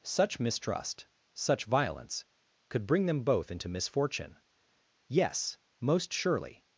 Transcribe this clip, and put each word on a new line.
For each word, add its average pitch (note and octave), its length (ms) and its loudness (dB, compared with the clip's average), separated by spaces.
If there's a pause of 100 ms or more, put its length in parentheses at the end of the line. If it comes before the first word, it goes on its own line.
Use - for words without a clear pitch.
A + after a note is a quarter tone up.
Such - 360 0
mistrust, - 680 -2 (260)
such - 320 0
violence A2 600 0 (440)
could A2+ 180 -2
bring F#3 180 4
them D3+ 180 0
both A2+ 280 2
into F2+ 180 -6
misfortune! F2+ 720 -4 (680)
Yes, - 500 0 (240)
most D#3 320 2
surely! G#2+ 520 -2 (120)